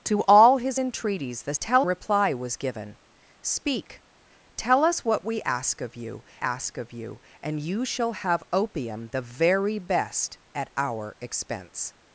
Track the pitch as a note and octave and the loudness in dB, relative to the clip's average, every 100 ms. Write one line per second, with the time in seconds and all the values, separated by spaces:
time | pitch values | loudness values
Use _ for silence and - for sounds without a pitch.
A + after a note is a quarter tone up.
0 | - G#3 - G#3 A#3 C4+ B3+ C4 C4 - | 0 0 8 10 10 8 0 -2 -4 -2
1 | G#3+ G3 C3 A#2+ - D3+ - B3+ C4+ F3+ | -4 -2 -4 -6 -6 -6 2 4 4 -2
2 | - G3+ G3 B2+ B2 - C3 A2+ G#2 A2 | 0 2 2 0 -4 -4 -4 -4 -10 -14
3 | _ _ _ _ - - D4 B3 - - | _ _ _ _ -8 -4 -2 -4 -6 -20
4 | _ _ _ - _ - A3+ C4 D#4+ E4+ | _ _ _ -20 _ -10 2 4 4 2
5 | A#3 A3 G#3 A3+ - B2 B2+ - A#2+ A#2+ | 0 0 0 -4 -2 -2 -4 -6 -8 -8
6 | A2+ G#2+ - - B2+ B2 - - A2+ A#2 | -10 -12 -16 -6 -4 -4 -8 -10 -10 -10
7 | A2 G#2+ - - D#3 D3+ D3+ G3+ B3 - | -12 -14 -20 -10 -6 -4 -4 -4 -4 -2
8 | A#3 G3+ F#3+ E3+ - F#3+ G#3+ D#3+ A#2 A2 | -4 -2 -2 -2 0 -2 -2 -4 -6 -8
9 | A2+ C3 A#2+ B2 E3+ F#3+ G3+ G#3+ F3+ F3 | -6 -6 -8 0 2 4 0 -4 -2 -2
10 | G#2+ - - - _ C#3+ C3+ - C#3 A2+ | 0 -4 -6 -10 _ -8 -6 -2 -2 -4
11 | G#2+ - A#2+ - - G#2+ F2 - - - | -8 -10 -10 -8 -6 -8 -10 -10 -12 -12
12 | _ | _